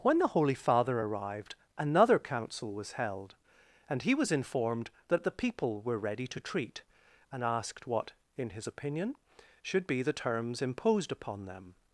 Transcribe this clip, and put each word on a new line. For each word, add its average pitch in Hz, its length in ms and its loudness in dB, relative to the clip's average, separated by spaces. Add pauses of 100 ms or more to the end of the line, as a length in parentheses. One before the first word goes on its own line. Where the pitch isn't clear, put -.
When 294 140 6
the 339 120 4
holy 147 260 4
father 120 440 4
arrived 104 580 -4 (220)
another 165 420 6
council 117 540 -6
was 101 200 -8
held, 98 420 -6 (540)
and 131 140 -2
he 240 100 4
was 285 180 2
informed 117 600 -2 (160)
that 170 160 2
the 185 80 0
people 123 500 -2
were 117 160 -2
ready 107 300 -2
to - 140 -10
treat, - 420 -6 (480)
and 127 120 -4
asked 117 440 -2
what, 113 240 0 (260)
in 120 140 -4
his 110 160 -8
opinion, 156 480 -4 (460)
should 190 260 -2
be 127 140 0
the 147 120 0
terms 117 500 -2
imposed 170 500 0
upon 101 340 -8
them. 92 300 -14 (180)